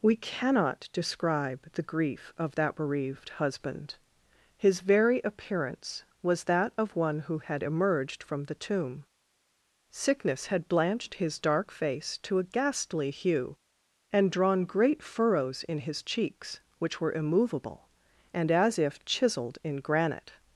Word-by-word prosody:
We 220 +1 +7
cannot 250 +3 +1
describe 155 -4 -1
the 170 - -3
grief 155 -4 -3
of 160 -4 -4
that 155 -2 +2
bereaved 140 -3 -3
husband. 145 0 -4 0.6
His 195 -3 +4
very 215 +6 +6
appearance 195 - -4 0.2
was 175 -1 +1
that 180 +4 +3
of 220 -2 -1
one 160 -3 +1
who 160 +1 -4
had 150 -1 -5
emerged 160 -2 0
from 145 -1 -5
the 155 - -7
tomb. 150 -7 -4 0.9
Sickness 275 - 0
had 180 -5 -1
blanched 175 +7 +1
his 160 -5 -2
dark 160 +4 +1
face 150 0 -3
to 190 -2 +1
a - - +1
ghastly 185 - -1
hue, 155 -2 -1 0.5
and 200 -2 +5
drawn 185 +1 +3
great 230 - +3
furrows 165 - +1
in 165 -2 -3
his 150 0 -5
cheeks, 220 - -4 0.2
which 165 -1 -2
were 160 -2 0
immovable, 165 +10 0 0.5
and 165 -1 +1
as 190 +4 +5
if 150 -2 0
chiseled 155 - +1
in 145 -4 -4
granite. 155 +1 0
165 Hz, 140 wpm, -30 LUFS, 150-195 Hz, 0.9 s, We